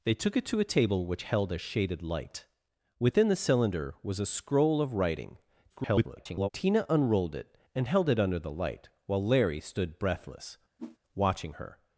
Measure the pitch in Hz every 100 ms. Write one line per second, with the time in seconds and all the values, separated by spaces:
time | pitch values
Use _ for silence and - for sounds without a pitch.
0 | - 113 208 220 - 214 208 - 110 98
1 | 90 87 - 107 95 85 - 117 95 85
2 | 82 82 62 - _ _ _ _ _ _
3 | 123 - 220 190 - 127 113 87 69 -
4 | 101 95 101 - - 139 156 151 139 107
5 | 90 78 50 - _ _ _ - 131 101
6 | - - - 92 98 - 185 220 - 156
7 | 131 104 87 71 - _ _ 131 123 196
8 | 160 110 98 87 78 76 82 53 - _
9 | - 98 101 131 98 76 - - 87 78
10 | 98 85 - - - - _ _ - -
11 | _ 98 98 92 80 73 - - _